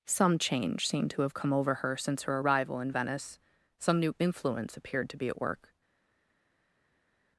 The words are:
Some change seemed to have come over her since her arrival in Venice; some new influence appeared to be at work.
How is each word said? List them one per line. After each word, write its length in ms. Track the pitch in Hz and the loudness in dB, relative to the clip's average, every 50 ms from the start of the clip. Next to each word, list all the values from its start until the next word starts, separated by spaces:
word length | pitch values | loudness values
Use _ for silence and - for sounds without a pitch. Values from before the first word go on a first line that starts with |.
| _ | _
Some 340 | - - - 202 180 170 156 | -2 2 4 6 6 6 4
change 480 | - - 147 127 104 - - - - | 2 0 0 0 0 -2 -2 -2 -2
seemed 240 | - - 147 147 151 | 0 0 0 0 0
to 100 | - - | 0 0
have 120 | 139 139 - | -2 -2 -2
come 200 | - - 143 139 | -2 0 2 2
over 220 | 139 135 139 131 | 2 2 2 0
her 200 | - - 131 131 | 0 -2 -4 -2
since 280 | - - - 139 135 - | -2 -2 -2 -4 -2 -2
her 160 | - 139 | -2 -2
arrival 420 | 135 139 143 139 135 135 135 135 127 | 0 2 2 2 2 2 -2 -4 -4
in 100 | 127 135 | -4 -2
Venice; 480 | 131 127 123 123 135 143 - - - _ _ _ _ _ _ _ _ _ | -2 -2 -2 -2 -4 -6 -8 -12 -16 _ _ _ _ _ _ _ _ _
some 200 | - - 170 170 | 2 2 2 4
new 160 | 165 156 - | 2 0 0
influence 600 | _ 170 180 175 - - 143 113 117 110 - - | _ 0 0 0 0 -2 -2 -2 -2 -4 -6 -8
appeared 320 | - - - - 131 123 131 | -12 -10 -4 -2 -2 -2 -2
to 80 | - | -4
be 100 | - 131 | -4 -4
at 140 | 120 - - | -4 -2 -2
work. 340 | 123 - - _ - _ _ _ _ _ _ _ _ _ _ _ _ _ _ _ _ _ _ _ _ _ _ _ _ _ _ _ _ _ _ _ _ _ _ | -2 -4 -4 _ -10 _ _ _ _ _ _ _ _ _ _ _ _ _ _ _ _ _ _ _ _ _ _ _ _ _ _ _ _ _ _ _ _ _ _